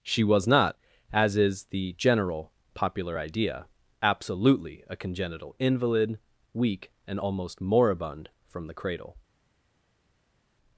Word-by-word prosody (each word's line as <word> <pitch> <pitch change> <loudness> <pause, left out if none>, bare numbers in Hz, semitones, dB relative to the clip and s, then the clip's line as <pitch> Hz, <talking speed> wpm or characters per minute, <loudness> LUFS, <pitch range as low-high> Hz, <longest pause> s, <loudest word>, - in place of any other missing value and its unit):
She 115 - +1
was 105 -3 +4
not, - - +5 0.4
as 105 -1 +3
is 100 -2 +2
the 95 -2 -5
general 90 -9 +1 0.2
popular 85 -3 -3
idea, 80 +8 -3 0.4
absolutely 130 +9 +2
a - - -9
congenital 90 -3 -7
invalid, 120 -4 +1 0.3
weak, 115 -5 -2 0.2
and 100 0 -5
almost 95 -3 -5
moribund 95 -7 +1 0.2
from 85 -2 -10
the 85 - -14
cradle. - - -7
100 Hz, 110 wpm, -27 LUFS, 90-110 Hz, 0.4 s, not